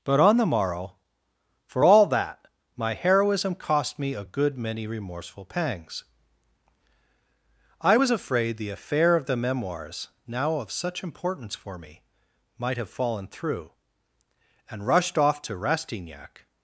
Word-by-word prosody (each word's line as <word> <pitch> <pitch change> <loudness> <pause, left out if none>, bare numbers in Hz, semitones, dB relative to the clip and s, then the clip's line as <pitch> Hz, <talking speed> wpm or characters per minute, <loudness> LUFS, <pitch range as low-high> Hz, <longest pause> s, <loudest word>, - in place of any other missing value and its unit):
But 140 0 +2
on 205 +8 +8
the 235 - +4
morrow, 90 - -1 0.7
for 130 - +2
all 210 +2 +10
that, - - -2 0.3
my 115 0 -2
heroism 195 - +3
cost 150 -4 -1
me 140 -1 -2
a 100 - -7
good 140 +8 -1
many 110 -1 -5
remorseful 95 -3 -9
pangs; 120 - -5 1.8
I 195 +7 +7
was 255 +1 +4
afraid 120 - 0
the 105 -2 -6
affair 160 +11 +2
of 155 -6 0
the 130 - 0
Memoirs, 120 -11 -4 0.2
now 145 +7 -1
of 125 -7 -7
such 180 +1 -4
importance 175 - -6
for 95 -3 -12
me, 80 -1 -19 0.5
might 125 +1 -3
have 115 -6 -5
fallen 115 -6 -3
through, - - -6 1.0
and 105 -1 -10
rushed 180 -1 +3
off 145 0 +4
to - - -6
Rastignac. 115 - -5
130 Hz, 140 wpm, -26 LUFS, 105-165 Hz, 1.8 s, all